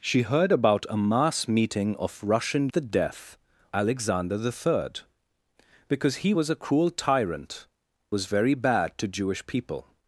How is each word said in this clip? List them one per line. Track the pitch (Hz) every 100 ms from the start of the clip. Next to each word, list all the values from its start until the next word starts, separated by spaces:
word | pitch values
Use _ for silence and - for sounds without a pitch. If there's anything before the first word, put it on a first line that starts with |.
She | - 131
heard | 110 143 185
about | 160 113 104 -
a | 107
mass | 104 117 156 - -
meeting | 113 110 104 104 104
of | 95 -
Russian | 101 110 - 147 139
The | 180
death | 127 98 78 - - - _ _ _
Alexander | 98 104 131 107 92 90 104
the | 120
Third, | - 170 131 69 - - _ _ _ _ _ _ _ _
'because | 139 143 127
he | 190
was | 190 151
a | 156
cruel | - 139 170
tyrant, | - - 135 101 78 67 - - _ _ _ _
was | 104
very | 95 101 123
bad | 139 127 113 82 -
to | 101
Jewish | 95 98 95 -
people.' | 127 - 71 - _